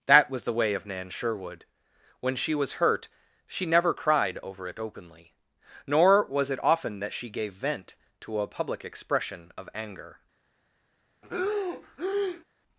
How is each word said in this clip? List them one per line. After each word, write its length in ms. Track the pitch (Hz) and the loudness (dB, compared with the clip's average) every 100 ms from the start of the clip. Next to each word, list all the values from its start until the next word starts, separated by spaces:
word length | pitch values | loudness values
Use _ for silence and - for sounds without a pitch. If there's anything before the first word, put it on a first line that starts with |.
That 240 | - 143 147 | 8 6 6
was 140 | 131 | -4
the 100 | - | -2
way 200 | 113 110 | 0 2
of 120 | 98 | 0
Nan 240 | 101 95 92 | -4 -8 -8
Sherwood. 560 | - 120 107 90 87 - _ _ _ _ _ | -6 -4 -4 -8 -12 -18 _ _ _ _ _
When 160 | 127 | -2
she 200 | 131 - | -2 -2
was 180 | 151 139 | 0 -2
hurt 340 | - 165 104 - _ _ _ | 2 2 2 -4 _ _ _
she 220 | _ - 170 | _ -6 2
never 260 | 170 170 | 4 4
cried 460 | - - 151 101 92 | 0 2 2 2 -4
over 260 | 98 92 90 | -8 -8 -10
it 120 | - | -6
openly; 560 | - 104 87 80 85 _ _ _ - - | -8 -8 -16 -20 -20 _ _ _ -20 -18
nor 400 | - 147 185 196 | 0 6 8 6
was 240 | - 139 135 | 4 0 0
it 140 | 135 | 0
often 380 | 143 160 117 101 | 2 2 0 -4
that 120 | 104 | -6
she 160 | - 120 | -6 -8
gave 240 | 110 107 | -4 -6
vent 420 | 95 131 123 - - _ _ | -4 -4 -4 -8 -20 _ _
to 180 | - 107 | -4 -2
a 80 | 104 | -2
public 360 | - 156 110 | -4 -4 -4
expression 680 | 92 - - 139 - 90 85 | -6 -12 -2 -2 -2 -10 -14
of 140 | - 95 | -14 -12
anger. 480 | 104 110 90 82 - _ _ _ _ _ _ _ _ _ _ - 180 392 415 381 277 - - 359 403 381 320 _ _ _ | -10 -10 -12 -16 -20 _ _ _ _ _ _ _ _ _ _ -8 -2 -2 0 -4 -8 -14 -8 -2 0 -2 -6 _ _ _